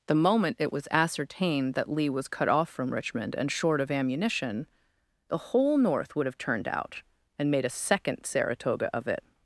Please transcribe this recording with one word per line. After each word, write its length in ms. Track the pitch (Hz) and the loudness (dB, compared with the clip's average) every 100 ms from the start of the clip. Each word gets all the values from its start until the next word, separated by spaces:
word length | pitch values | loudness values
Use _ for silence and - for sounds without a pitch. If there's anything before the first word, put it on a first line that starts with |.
| - | 2
The 80 | |
moment 420 | 156 170 226 170 - | 4 6 4 2 0
it 140 | 156 | -2
was 140 | 143 - | -2 0
ascertained 800 | 156 170 - 139 - 185 143 131 | 2 2 0 -8 -2 0 0 0
that 160 | 131 - | -2 -2
Lee 200 | 151 147 | 0 0
was 180 | 135 - | -2 -6
cut 220 | - 143 | -2 2
off 200 | 143 160 | 4 2
from 240 | - 127 | -4 -4
Richmond 420 | 117 - - 104 | -4 -4 -4 -4
and 160 | - 143 | -2 -2
short 280 | - 165 151 | 0 2 2
of 120 | 139 | 0
ammunition 760 | 139 131 135 226 - 131 104 156 _ _ _ _ _ _ | 0 0 0 -2 -2 -4 -4 -8 _ _ _ _ _ _
the 100 | 170 | -6
whole 400 | - 247 277 294 | 0 2 4 4
North 360 | 226 127 - | 4 2 -2
would 100 | 151 | -2
have 120 | 135 - | -4 -4
turned 300 | - 113 87 | -2 -2 -2
out 360 | - - - _ _ _ - | -4 -4 -14 _ _ _ -4
and 100 | 147 | 0
made 140 | 143 | 2
a 60 | 127 | 0
second 560 | - - 196 - - | -4 0 0 0 -6
Saratoga 640 | - 131 - - 131 117 - | -4 -2 0 -2 -2 -2 -2
of 140 | 117 117 | -4 -4
it. 160 | 90 _ _ | -6 _ _